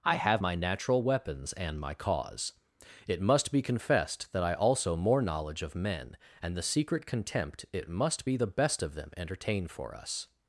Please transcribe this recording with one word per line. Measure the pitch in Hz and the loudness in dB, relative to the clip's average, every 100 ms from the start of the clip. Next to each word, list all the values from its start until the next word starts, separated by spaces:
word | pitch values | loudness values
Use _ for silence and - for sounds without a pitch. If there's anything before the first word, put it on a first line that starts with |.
I | - | 0
have | 165 107 110 | 2 4 4
my | 92 | 2
natural | 87 87 98 - 127 | 0 0 0 2 2
weapons | 120 135 - 69 67 | 4 0 -2 -8 -8
and | - 85 76 | -4 -4 -4
my | 71 | -6
cause. | - - 80 62 - - - _ _ - - - | -4 0 0 -2 -8 -10 -10 _ _ -20 -12 -2
It | 87 | 0
must | 98 143 - | 4 4 4
be | 139 | 0
confessed | 127 123 - 127 76 - - | 2 -2 4 2 2 -6 -4
that | 95 | 0
I | 87 | 0
also | 80 110 131 90 | 4 4 4 2
more | 82 98 135 | 2 4 4
knowledge | 104 78 76 78 | 2 -2 -4 -6
of | 80 | -6
men | 87 101 82 62 - - - | -4 -4 -4 -8 -16 -20 -8
and | - | -4
the | 87 | -2
secret | - 151 151 165 | 0 0 0 -2
contempt | - 120 98 120 76 - - | 0 -4 0 -2 -2 -8 -6
it | 95 - | -6 -4
must | 87 156 - | 0 0 0
be | - | -2
the | 127 110 | 0 0
best | 110 147 - | 2 2 2
of | 78 | -2
them | 76 76 | -4 -10
entertain | - 85 95 - 101 87 | -8 -8 -4 0 0 -2
for | - 62 | -6 -8
us. | - - - - _ | -10 -8 -8 -10 _